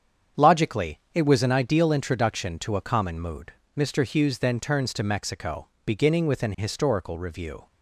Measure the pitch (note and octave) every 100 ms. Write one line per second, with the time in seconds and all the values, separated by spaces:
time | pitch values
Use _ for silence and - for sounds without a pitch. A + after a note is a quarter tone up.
0 | _ _ _ - D3 E3 D#3+ A2 E2 D2
1 | _ F3 D3 C3 B2+ C3 B2 D#3 E3 D3
2 | - B2 A2+ - F#2 E2 - G2 - A#2
3 | F#2 E2 E2+ D2+ - _ _ C#3+ D3 -
4 | C3 D#3 D3 C3 B2+ A#2+ - C#3+ B2+ -
5 | G#2 G2+ - - E2+ D2 - _ - A2
6 | D3 E3 D#3+ B2+ A2+ F#2+ G#2+ - D3 G2+
7 | - E2 F2 D#2+ E2 B1 _ _